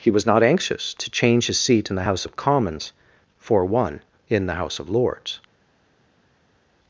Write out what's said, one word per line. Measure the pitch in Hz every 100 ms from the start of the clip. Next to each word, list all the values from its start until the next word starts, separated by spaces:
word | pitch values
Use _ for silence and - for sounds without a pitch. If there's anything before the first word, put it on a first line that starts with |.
He | -
was | 104
not | 107 107
anxious | 117 180 - - -
to | - 120
change | - 120 120
his | 110 98
seat | - 117 -
in |
the | 95 92
House | 92
of | - -
Commons | - 143 101 78 - _ _ _ _ _
for | - 107 92
one | 117 98 73 _ _ _
in | 110 92
the |
House | 85 80 -
of | 78
Lords. | 113 113 - - - _ _ _ _ _ _ _ _ _ _ _ _ _ _